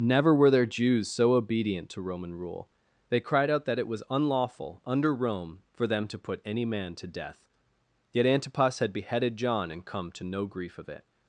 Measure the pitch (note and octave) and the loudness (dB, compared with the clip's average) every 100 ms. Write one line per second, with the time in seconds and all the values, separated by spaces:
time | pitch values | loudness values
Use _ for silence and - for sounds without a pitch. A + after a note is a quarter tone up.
0 | A2+ C3 D#3 D3 C#3+ C3 A#2+ A2+ B2 A#2+ | 4 4 6 8 8 6 4 2 2 2
1 | G#2 - A#2+ B2 G#2+ A2+ G#2+ F#2 D#2 - | 0 2 4 4 2 0 0 -2 -6 -8
2 | F#2 F2+ F2 F2 F2 F2+ F2+ _ _ _ | -6 -6 -8 -8 -8 -10 -12 _ _ _
3 | _ A#2+ - C#3+ C#3+ D3+ C#3 A#2+ A2 A2 | _ -2 2 2 2 0 0 -2 -2 -6
4 | - C3+ D3 C3+ B2 - D2+ F2 B2+ C3 | -2 0 2 0 -2 -6 -14 -12 -2 0
5 | D3+ B2+ B2 G2+ E2+ F2+ _ _ A#2 G#2+ | 0 0 -2 -2 -8 -14 _ _ -2 0
6 | G#2 G#2 - F#2 G#2+ A2+ A#2 G#2+ F#2 E2+ | -2 -8 -8 -8 -6 -4 -2 -4 -6 -10
7 | F2+ E2+ D2 - _ _ _ _ _ _ | -12 -10 -12 -14 _ _ _ _ _ _
8 | _ A#2+ B2 C3+ C3 C#3 C3 - A#2 G2+ | _ 0 2 2 -2 0 0 0 -4 -4
9 | G2 A#2+ B2 A2 B2 A2+ E2+ D#2+ - G2+ | -4 -2 -2 -2 -2 -2 -4 -8 -8 -8
10 | F2 - F#2 F#2+ G2+ F#2+ F2 - D#2+ D2 | -8 -8 -6 -4 -4 -6 -10 -10 -14 -16
11 | _ _ | _ _